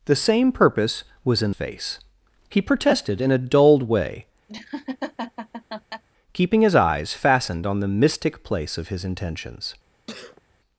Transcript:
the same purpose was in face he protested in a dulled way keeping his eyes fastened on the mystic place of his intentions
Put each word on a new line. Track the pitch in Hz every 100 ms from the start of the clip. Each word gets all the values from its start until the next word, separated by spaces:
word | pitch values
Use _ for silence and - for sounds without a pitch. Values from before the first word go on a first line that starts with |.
the | -
same | 139 - 220 262
purpose | - 175 - 110 - - _
was | 131 117
in | 107
face | 95 65 - - - _ _ _ _ _
he | 202
protested | 196 277 285 285 - 101
in | 131
a | 131
dulled | 123 143 147 147
way | 117 110 69 - - _ _ 214 - 277 - 262 277 - 240 - 220 233 _ 220 _ 220 _ _ _
keeping | - 180 220
his | 220 160
eyes | 85 76 78
fastened | - 143 131 - 85 98
on | 101
the | 101
mystic | 101 151 - 160 -
place | - 92 76 -
of | 82
his | 92
intentions | 92 90 90 80 - 58 - - _ _ - - - _ _ _ _